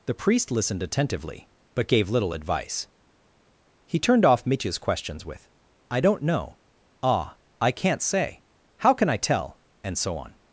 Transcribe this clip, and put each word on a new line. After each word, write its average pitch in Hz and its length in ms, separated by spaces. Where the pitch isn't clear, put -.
The 123 60
priest - 380
listened 104 320
attentively, 87 640
but 123 120
gave 104 220
little 104 240
advice. 76 540
He - 140
turned 240 260
off 127 200
Mitya's 123 320
questions 82 480
with: 76 240
"I 123 100
don't 190 240
know. 147 340
Ah, 104 340
I 117 100
can't 175 300
say. - 420
How 254 160
can - 160
I 113 80
tell?" 95 420
and 95 160
so 87 180
on. 62 180